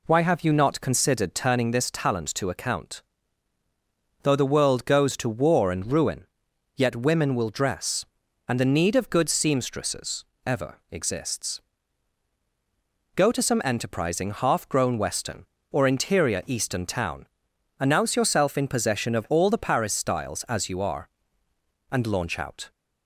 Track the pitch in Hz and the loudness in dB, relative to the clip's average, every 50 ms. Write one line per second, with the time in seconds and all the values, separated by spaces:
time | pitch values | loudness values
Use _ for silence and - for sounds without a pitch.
0 | _ - 160 170 165 180 175 - - 160 151 147 143 - - - - 139 123 - | _ 2 2 4 4 2 0 2 2 2 4 4 4 2 0 -2 -2 -2 0 2
1 | - 151 131 113 101 85 _ - - 131 123 123 117 117 117 123 120 - - - | 2 2 2 2 0 -2 _ -2 0 0 0 2 0 0 0 0 -2 -2 -6 -4
2 | - 143 110 87 76 - - - 104 90 87 - - 127 113 80 - _ - - | -2 -2 -2 -2 -4 -6 -6 -4 -4 -4 -4 -4 -4 -4 -4 -4 -6 _ -18 -18
3 | _ _ _ _ _ _ _ _ _ _ _ _ _ _ _ _ _ _ _ _ | _ _ _ _ _ _ _ _ _ _ _ _ _ _ _ _ _ _ _ _
4 | _ _ _ _ _ 143 139 139 143 135 143 147 147 139 131 123 - - 143 143 | _ _ _ _ _ 2 4 4 4 4 4 4 4 4 2 2 2 2 4 4
5 | 143 131 - - - 120 110 117 135 160 170 135 101 90 90 92 92 113 139 165 | 4 2 -2 -2 -4 -6 -2 0 2 4 4 4 4 2 0 -2 -2 0 2 2
6 | 147 104 80 - - _ _ _ _ _ _ _ _ _ _ - 127 123 117 117 | 2 2 0 -4 -12 _ _ _ _ _ _ _ _ _ _ 0 0 0 0 0
7 | 120 151 165 165 151 139 131 120 117 110 - - 139 135 95 78 - - - - | 0 0 2 2 2 2 2 0 0 -2 0 -2 -2 -2 -2 -4 -6 -6 -6 -6
8 | - _ _ _ _ _ _ _ _ - 123 127 131 131 139 151 170 202 220 262 | -8 _ _ _ _ _ _ _ _ -4 0 2 2 4 4 4 4 4 2 2
9 | 214 - - 170 165 - - - - 156 147 127 113 - - - - - - - | 0 2 2 2 2 2 0 0 0 0 0 0 -2 -6 -10 -8 -8 -8 -8 -8
10 | - - - - - _ _ _ _ - 127 98 76 - - _ _ _ - 85 | -8 -10 -10 -10 -12 _ _ _ _ -4 -4 -4 -6 -10 -12 _ _ _ -12 -6
11 | - - 95 - - - - - - - - - _ _ _ _ _ _ _ _ | -4 -4 -4 -4 -6 -8 -8 -6 -8 -10 -10 -10 _ _ _ _ _ _ _ _
12 | _ _ _ _ _ _ _ _ _ _ _ _ _ _ _ _ _ _ _ _ | _ _ _ _ _ _ _ _ _ _ _ _ _ _ _ _ _ _ _ _
13 | _ _ _ - 180 226 247 - - - 240 226 - 135 120 113 - 107 - - | _ _ _ 2 4 4 4 2 0 2 0 0 2 0 -2 -2 -4 -6 -6 -4
14 | 85 85 87 - 92 101 104 - - 131 156 180 - _ - 135 127 123 123 110 | -2 -2 -2 -2 -4 -6 -4 0 2 2 2 0 -2 _ 2 2 2 2 2 0
15 | 101 90 - - - - - 85 87 _ _ _ _ _ - 151 135 131 135 131 | -2 -2 -2 -4 -8 -8 -12 -12 -16 _ _ _ _ _ 0 2 4 4 2 0
16 | - - 196 190 160 123 101 92 - - 131 107 - - - 92 90 - - 127 | 0 0 2 2 4 2 2 -2 -2 -4 -4 -4 -4 -4 -4 -6 -6 -4 -4 -4
17 | 117 87 69 67 - _ _ _ _ _ _ _ _ _ _ _ 135 135 147 175 | -4 -4 -6 -8 -14 _ _ _ _ _ _ _ _ _ _ _ 2 2 2 2
18 | 226 - - 240 226 - - 160 147 139 - 147 139 135 - 123 107 113 107 - | 2 0 0 0 0 2 2 2 2 2 0 -2 -4 -2 -2 -2 0 0 -2 0
19 | - 120 113 113 107 - 151 160 180 202 220 220 - - 156 123 110 101 - - | -2 -2 -2 -2 -2 0 2 2 4 2 2 -2 0 -2 0 0 0 -2 -4 -4
20 | - - 95 80 71 65 78 - - - 120 101 - - 92 90 101 95 73 73 | -2 -2 -4 -4 -4 -8 -10 -10 -6 -4 -4 -4 -4 -4 -4 -4 -4 -4 -4 -6
21 | - _ _ _ _ _ _ _ _ _ _ _ _ _ _ _ _ _ 139 131 | -10 _ _ _ _ _ _ _ _ _ _ _ _ _ _ _ _ _ -2 -2
22 | 117 113 101 92 85 82 - - 73 69 - - - - _ _ _ _ _ _ | 0 0 0 0 -2 -2 -4 -6 -8 -10 -10 -16 -18 -18 _ _ _ _ _ _
23 | _ | _